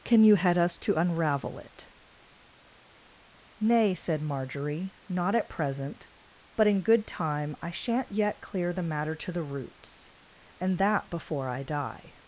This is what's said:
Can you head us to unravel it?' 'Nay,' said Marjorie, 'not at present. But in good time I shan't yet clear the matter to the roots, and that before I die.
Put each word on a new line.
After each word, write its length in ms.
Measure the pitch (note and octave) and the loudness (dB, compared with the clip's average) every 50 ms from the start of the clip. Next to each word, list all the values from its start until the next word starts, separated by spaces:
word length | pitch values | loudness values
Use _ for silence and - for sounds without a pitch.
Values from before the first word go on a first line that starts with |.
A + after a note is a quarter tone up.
| _ | _
Can 200 | - A#3+ A3 A3 | 4 6 8 8
you 120 | G#3+ G#3 | 8 8
head 220 | F3 F3+ F3+ F3 | 6 4 2 4
us 200 | F3+ E3+ E3+ - - | 4 2 2 0 -2
to 160 | - - E3+ | -2 0 2
unravel 640 | D#3 F3 F3+ E3+ E3 E3 D3+ C#3+ C3+ - - - E3+ | 2 2 0 0 0 0 0 0 0 -2 -6 -8 -10
it?' 280 | - A#2 - - - - - - - - - - - - - - - - - - - - - - - - - - - - - - - - - - - - - - | -14 -14 -16 -18 -18 -18 -20 -20 -20 -20 -20 -20 -20 -20 -20 -20 -20 -20 -20 -20 -20 -20 -20 -20 -20 -20 -20 -20 -20 -20 -20 -20 -20 -20 -20 -20 -20 -20 -8 -2
'Nay,' 340 | G#3+ A3 A#3 A#3 A3 G3+ F3+ | 2 4 4 4 4 2 0
said 280 | - - - D#3+ D3 | -2 -2 -2 -2 -2
Marjorie, 720 | D3+ D3+ C#3+ C3+ C3 C3 - C#3 C#3+ D3 D3 D#3+ F#3 F#3+ - - - - | 0 -2 -2 -4 -4 -6 -6 -6 -4 -4 -4 -4 -6 -8 -10 -14 -10 -6
'not 260 | F3 F3+ F3 F#3 G#3+ | -4 -2 0 0 0
at 140 | A#3 - - | 0 -2 -2
present. 600 | - - D#3 C#3 C3+ C#3 C3+ C#3 - - - - - - - - - - - - - | -4 -2 -2 -2 -2 -4 -6 -8 -8 -12 -16 -20 -20 -20 -20 -20 -20 -20 -20 -10 0
But 100 | - G#3+ | 2 4
in 140 | G#3 G3+ G3 | 4 4 2
good 260 | E3+ - A3+ A3+ G#3 | 4 4 4 4 2
time 500 | - - - F3 D#3 D3 D3 D3 D3 D#3 - | -6 -6 -4 -2 -2 0 -2 -2 -4 -6 -6
I 80 | - E3+ | -8 -8
shan't 400 | E3 - - - A#3 B3 C4 - | -8 -6 -4 0 0 -2 -2 -2
yet 300 | G3+ G#3 G#3 G#3 - - | -2 -2 0 -2 -2 -6
clear 320 | - - - F#3 F3 F3 | -14 -8 -4 -2 -2 -2
the 100 | E3+ F#3 | -2 -2
matter 320 | E3+ E3 D#3 D3 D3+ D3+ D#3+ | -4 -2 -2 -2 -4 -4 -6
to 180 | D#3 - - | -6 -6 -6
the 100 | E3 F3 | -4 -4
roots, 680 | D#3 C#3+ C#3 C#3 B2 - - - - - - - - - - - - - - - - - - - | -4 -4 -6 -6 -6 -8 -12 -12 -10 -10 -8 -10 -10 -12 -16 -20 -20 -20 -20 -20 -20 -20 -10 -4
and 200 | F#3 F#3+ F#3 E3 | -2 0 2 2
that 300 | F#3+ G#3 G#3+ - - - | 2 2 2 0 -2 -4
before 380 | - E3+ - - D#3+ C#3 C3 B2+ | -8 -8 -4 -4 -4 -4 -2 -4
I 140 | B2 C3+ | -4 -6
die. 520 | C#3 - D3+ D3 C3+ A2+ G#2+ - - - - - - | -4 -4 -4 -4 -4 -6 -8 -12 -18 -20 -20 -20 -20